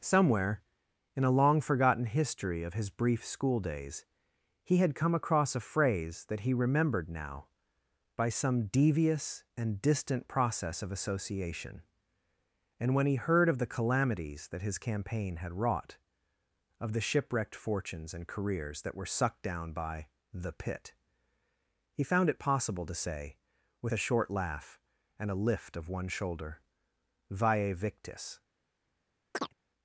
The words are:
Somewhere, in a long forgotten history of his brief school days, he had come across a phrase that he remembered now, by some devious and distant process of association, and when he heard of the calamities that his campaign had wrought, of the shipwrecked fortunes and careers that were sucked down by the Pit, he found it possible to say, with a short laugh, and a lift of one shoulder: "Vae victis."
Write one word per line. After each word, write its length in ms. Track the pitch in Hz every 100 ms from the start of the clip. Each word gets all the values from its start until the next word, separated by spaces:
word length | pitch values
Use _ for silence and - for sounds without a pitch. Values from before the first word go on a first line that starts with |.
Somewhere, 600 | - 190 175 107 95 107 _ _ _ _ _
in 80 | -
a 80 | 131
long 300 | 131 139 151
forgotten 440 | - 135 131 113
history 580 | 117 127 147 - 95 85
of 100 | 85
his 160 | 98 101
brief 340 | - 120 117
school 360 | - - 135 120
days, 460 | 90 73 69 - _ _ _ _ _ _
he 140 | - 180
had 180 | 180
come 180 | 139 165
across 420 | 170 - 156 139
a 40 | 123
phrase 680 | - 156 143 95 80 82
that 140 | - 107
he 160 | 113
remembered 520 | 123 123 143 160 107 80
now, 420 | 82 73 69 - _ _ _ _ _ _
by 120 | - 117
some 380 | - 135 123
devious 760 | 104 131 151 147 160 156 - - _
and 240 | - 113 101
distant 480 | 147 147 - 131 -
process 540 | - 120 - 82 85
of 100 | 92
association, 920 | 98 - 98 - 98 87 80 58 55 - _ _ _ _ _ _ _ _ _
and 160 | 120
when 100 | 135
he 100 | 139
heard 320 | 135 - 170 170
of 120 | 131
the 80 | 123
calamities 800 | - 113 127 135 95 76 73 -
that 160 | 92
his 160 | 104 90
campaign 560 | - 104 98 113 98
had 180 | 85 90
wrought, 460 | 87 117 92 - - _ _ _ _ _ _ _ _
of 140 | 120
the 80 | 110
shipwrecked 540 | - 147 135 120 104
fortunes 560 | - - 104 - 85 80
and 160 | 85 85
careers 540 | - 101 92 73 76
that 140 | 104
were 100 | 95
sucked 380 | 98 - 120 -
down 280 | 101 87 82
by 360 | 80 80 80 76 _ _
the 180 | 92 87
Pit, 440 | - - - - _ _ _ _ _ _ _ _ _ _
he 100 | -
found 240 | 139 180 175
it 120 | -
possible 480 | 143 135 - 90 85
to 80 |
say, 420 | 85 87 76 73 - _ _ _ _
with 100 | 120
a 60 | 110
short 340 | - 117 -
laugh, 480 | 98 87 76 - - _ _ _ -
and 100 | 104
a 120 | 95
lift 340 | 107 104 -
of 140 | 85 80
one 180 | 92 92
shoulder: 540 | - 95 82 78 78 _ _ _ _ _ _ _
"Vae 440 | 98 113 110 101
victis." 680 | 87 104 - - - - - _ _ _ _ _ _ _ _ _ - - _ _ _